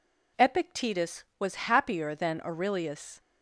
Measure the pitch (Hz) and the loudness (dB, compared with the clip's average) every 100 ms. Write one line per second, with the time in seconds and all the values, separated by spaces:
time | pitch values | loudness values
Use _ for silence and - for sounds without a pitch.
0 | _ _ _ - 262 359 - - 233 185 | _ _ _ 4 4 4 -2 -4 -2 0
1 | 170 - - _ 190 - - 240 277 175 | -2 -6 -18 _ -6 -4 2 2 4 -2
2 | 151 151 170 160 - 165 196 196 160 147 | -2 -2 -2 -2 -6 -4 -2 -2 -4 -8
3 | - - _ _ | -12 -18 _ _